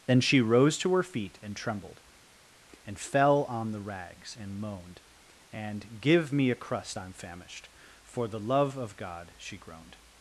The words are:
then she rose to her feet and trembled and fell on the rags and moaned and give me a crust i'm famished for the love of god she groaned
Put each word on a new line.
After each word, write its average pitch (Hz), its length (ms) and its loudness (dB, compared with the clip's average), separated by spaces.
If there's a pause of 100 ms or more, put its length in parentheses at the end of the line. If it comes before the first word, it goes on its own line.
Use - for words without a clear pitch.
then 127 140 8
she 135 200 6
rose 123 380 6
to 185 140 0
her 185 100 2
feet 101 400 -8
and 104 120 -10
trembled 101 460 -8 (840)
and 101 120 -12
fell 143 460 4
on 113 280 -4
the 104 80 -6
rags 92 560 -12
and 101 220 -10
moaned 95 420 -10 (520)
and 107 480 -10
give 151 320 4
me 135 180 4
a 120 60 2
crust - 440 -8
i'm 95 160 -10
famished - 560 -16 (360)
for 117 240 -4
the 110 100 -6
love 135 380 2
of 113 180 -10
god 87 420 -12
she - 200 -14
groaned - 400 -18 (240)